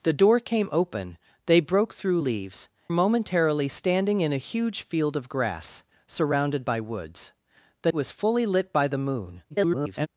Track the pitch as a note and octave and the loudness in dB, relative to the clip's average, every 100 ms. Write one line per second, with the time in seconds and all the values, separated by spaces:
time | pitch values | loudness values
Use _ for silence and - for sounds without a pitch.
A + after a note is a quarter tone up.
0 | E3 D3 G3 A#3+ - A3+ G3+ D#3+ F3+ G#2+ | 0 4 6 4 2 -2 0 0 0 -4
1 | F#2 F2 _ _ - E3+ D3 F#3+ A3 - | -8 -12 _ _ 4 4 6 2 2 -2
2 | F#3+ F3 C#3 A2 F#2+ - - _ - E3+ | 0 0 0 -2 -6 -14 -20 _ -2 2
3 | F#3+ A#3 G#3+ F3+ D#3+ D3+ C#3+ - F3+ F3+ | 2 2 0 2 2 2 -2 -2 0 0
4 | G3 G#3 D#3 C#3 - A3+ A#3 G3+ - E3 | 2 0 0 -2 -4 -2 -2 -4 -4 -2
5 | D3+ C#3+ B2+ C3+ A2+ E2 - - _ _ | 0 -2 -6 -2 -2 -4 -12 -18 _ _
6 | _ - D3+ C#3+ C#3+ C#3 B2+ A#2 A2 A2 | _ -4 0 2 0 -2 -2 -4 -4 -8
7 | D#2+ E2+ - _ _ _ _ _ E3 E3 | -10 -14 -20 _ _ _ _ _ -2 0
8 | C3 - G#3+ A#3 A3+ F#3 F#3+ D3+ C#3+ C3+ | -4 -2 0 0 2 0 2 0 0 0
9 | C#3 C3 F2+ F2+ _ D#3 E3+ E3+ D4 - | -2 -4 -6 -14 _ -2 0 0 -4 -4
10 | D#3 | -6